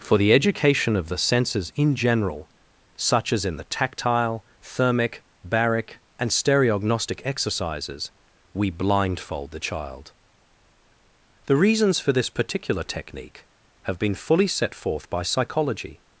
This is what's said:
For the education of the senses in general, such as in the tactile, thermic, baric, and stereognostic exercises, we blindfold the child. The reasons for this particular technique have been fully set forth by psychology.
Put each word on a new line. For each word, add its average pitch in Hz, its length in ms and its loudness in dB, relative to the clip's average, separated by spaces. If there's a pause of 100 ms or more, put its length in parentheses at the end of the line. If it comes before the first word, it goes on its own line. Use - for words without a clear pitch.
For - 160 4
the 101 160 6
education 143 600 2
of 87 120 0
the 90 100 -4
senses 120 580 0
in 147 200 2
general, 107 540 0 (480)
such - 340 0
as 101 140 0
in 87 100 -2
the 76 100 -10
tactile, 120 760 -2 (180)
thermic, 120 640 0 (240)
baric, 113 520 0 (200)
and 120 120 0
stereognostic 117 920 2
exercises, 78 880 -6 (420)
we 98 180 0
blindfold 90 800 0
the - 80 -10
child. 67 520 -8 (1300)
The 139 100 4
reasons 208 440 4
for - 120 0
this 123 180 0
particular - 540 -2
technique - 600 -12 (380)
have 98 140 -4
been 104 180 0
fully 175 320 2
set - 280 -2
forth 78 340 -6
by 87 140 -2
psychology. 113 800 -4 (180)